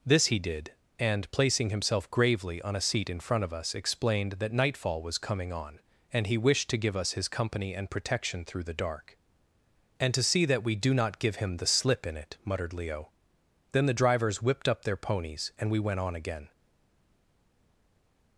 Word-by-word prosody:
This 150 +4 +8
he 115 - +2
did, 85 -4 -6 0.3
and, 105 -4 0
placing 130 -4 +3
himself 105 -1 0
gravely 115 -9 +2
on 100 0 -4
a 100 - -3
seat 100 +2 +2
in 90 -1 -6
front 115 +5 0
of 90 -3 -5
us, 80 0 -4
explained 100 -4 0
that 110 +3 -4
nightfall 125 - 0
was 85 0 -2
coming 90 -5 -5
on, 80 -2 -9 0.3
and 115 -4 0
he 120 - +2
wished 135 +5 +4
to 125 - +1
give 110 -3 -1
us 90 -2 0
his 95 -2 -1
company 105 -5 -4
and 95 -1 -7
protection 90 -2 -3
through 90 +1 -8
the 85 0 -8
dark. - - -6 0.8
"And 130 -1 +2
to 125 - +3
see 170 +10 +6
that 135 -6 +2
we 115 -2 0
do 130 +6 +2
not 115 -7 +1
give 115 -5 0
him 100 -5 -4
the - - -6
slip - - +4
in 80 -2 -7
it," 75 +1 -13
muttered 95 -4 -4
Leo. 80 -3 -7 0.6
Then 135 +1 +4
the 135 - +3
drivers 120 -5 +3
whipped 135 +4 +1
up - - +1
their 100 -3 -1
ponies, 85 -8 -4
and 110 - -1
we 110 0 +1
went 105 -3 -1
on 90 -1 -3
again. 80 -2 -9
100 Hz, 195 wpm, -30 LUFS, 90-120 Hz, 0.8 s, This